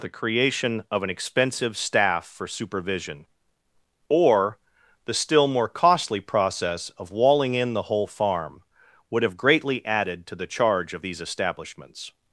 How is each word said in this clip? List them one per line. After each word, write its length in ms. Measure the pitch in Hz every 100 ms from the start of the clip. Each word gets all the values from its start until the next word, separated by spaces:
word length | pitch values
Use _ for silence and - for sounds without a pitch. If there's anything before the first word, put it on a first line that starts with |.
The 80 | -
creation 720 | - 117 117 135 - 123 113 -
of 140 | 104
an 80 | 95
expensive 640 | 92 - - 131 - 120 104
staff 480 | - 113 98 85
for 220 | - - 90
supervision, 800 | - 107 98 90 92 85 73 78 _ _ _ _ _ _ _ _
or 480 | 160 160 104 98 - _ _ _ _
the 80 | -
still 340 | 113 - 156 143
more 220 | 131 110
costly 500 | - 175 175 - 104
process 680 | - 110 95 - 87 85 - -
of 140 | 90
walling 420 | 101 127 147 131
in 220 | 127 123
the 80 | 110
whole 240 | - 107 101
farm, 560 | - 104 87 78 69 _ _ _ _ _
would 100 | 113
have 160 | 113 90
greatly 480 | 131 156 139 127
added 400 | 110 107 95 87
to 100 | 87
the 120 | 90 90
charge 480 | - 117 95 85
of 80 | 87
these 200 | 92 85
establishments. 920 | 85 - 92 80 78 - 67 - - _ _